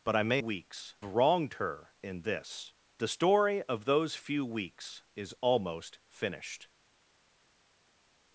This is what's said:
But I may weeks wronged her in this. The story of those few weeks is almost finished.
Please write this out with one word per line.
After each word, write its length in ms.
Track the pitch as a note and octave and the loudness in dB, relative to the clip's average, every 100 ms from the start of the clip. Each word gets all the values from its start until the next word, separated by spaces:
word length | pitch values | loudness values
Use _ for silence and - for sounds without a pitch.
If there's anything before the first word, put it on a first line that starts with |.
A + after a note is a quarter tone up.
But 120 | - | 2
I 80 | A2 | 2
may 180 | G#2+ C3+ | 4 2
weeks 580 | A2+ F#2+ - - - - | 0 -6 -8 -16 -16 -12
wronged 500 | G2+ G2+ C#3 F3 C#3 | -2 4 6 4 0
her 400 | - F#2+ D2+ D#2 _ | -2 -4 -4 -14 _
in 200 | G2 F#2 | -10 -6
this. 500 | E2+ F2 - - - _ _ - | -2 -4 -4 -14 -14 _ _ -6
The 100 | A2+ | -4
story 540 | - E3+ G3+ G3+ G3+ | 2 4 6 4 0
of 220 | - A#2 | -2 -4
those 300 | G#2+ D3 D#3 | 2 2 2
few 300 | - - D3 | -6 -4 -2
weeks 580 | B2+ A2+ F2+ - - - _ | 0 -2 -4 -10 -14 -14 _
is 200 | - G2 - | -12 -12 -2
almost 560 | B2 B2 F2+ E2 - - _ | 2 2 2 -6 -10 -18 _
finished. 640 | - G#2 E2 - - - _ _ _ _ _ _ _ _ _ _ _ _ _ _ _ _ | -4 -4 -4 -12 -14 -16 _ _ _ _ _ _ _ _ _ _ _ _ _ _ _ _